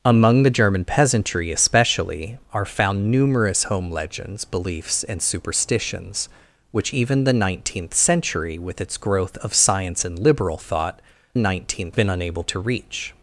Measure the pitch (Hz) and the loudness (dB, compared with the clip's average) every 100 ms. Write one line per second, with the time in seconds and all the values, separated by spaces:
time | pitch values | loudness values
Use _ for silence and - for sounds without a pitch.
0 | 127 117 113 127 135 123 104 95 90 - | 6 6 6 6 4 4 2 2 0 2
1 | 139 113 - 87 82 78 - 117 120 - | 4 2 0 -4 -4 0 4 4 4 0
2 | 85 80 90 123 _ 107 98 - 101 101 | -2 -6 -10 -14 _ -6 -4 0 0 2
3 | 104 131 139 127 104 90 - 98 90 80 | 2 2 4 2 2 0 0 -2 -2 -6
4 | 80 - 92 101 - 95 92 80 - - | -6 -10 -12 -12 -6 -6 -4 -6 -4 -4
5 | - 90 - 87 85 - - 117 - 95 | -4 -4 -4 -4 -4 -4 0 -2 -2 -8
6 | 90 101 - - _ _ _ 110 - 139 | -8 -8 -8 -14 _ _ _ -4 -2 -2
7 | 120 135 131 123 95 90 - 98 82 - | 0 2 2 2 0 -2 -6 -8 -4 0
8 | - 175 - 85 82 80 90 - 92 - | 2 2 0 -4 -4 -6 -8 -8 -8 -4
9 | 107 98 90 - 107 - - 95 92 87 | 0 0 0 -6 -4 2 2 2 -2 -4
10 | 90 85 131 147 92 80 - 80 85 - | -6 2 2 4 0 -2 -4 -2 -2 -6
11 | _ _ _ 123 104 92 - - 85 - | _ _ _ 0 0 0 -4 -8 -4 0
12 | 101 90 87 82 85 95 107 123 - - | 0 0 -4 -4 -4 -4 -4 -4 -6 -12
13 | - - | -12 -14